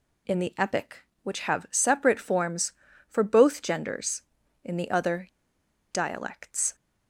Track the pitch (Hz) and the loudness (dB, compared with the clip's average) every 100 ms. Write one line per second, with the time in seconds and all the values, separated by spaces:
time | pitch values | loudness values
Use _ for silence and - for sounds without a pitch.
0 | _ _ - 185 180 - 196 - - - | _ _ -2 -2 -2 -2 -2 -2 -6 -20
1 | _ _ 190 - - 151 - - - 277 | _ _ -10 -6 -2 -4 -2 -2 2 4
2 | 269 - - 185 170 170 - _ _ - | 2 2 -2 -2 -2 -4 -6 _ _ -20
3 | _ - 208 220 285 - - 165 156 - | _ -2 4 8 8 6 -4 -4 -4 -6
4 | - - _ _ _ _ - 175 175 180 | -6 -8 _ _ _ _ -6 -4 0 0
5 | 175 170 185 _ _ _ _ _ _ 180 | 0 -4 -8 _ _ _ _ _ _ -4
6 | 156 - - - - - - - _ _ | -4 -6 -10 -12 -12 -6 -6 -6 _ _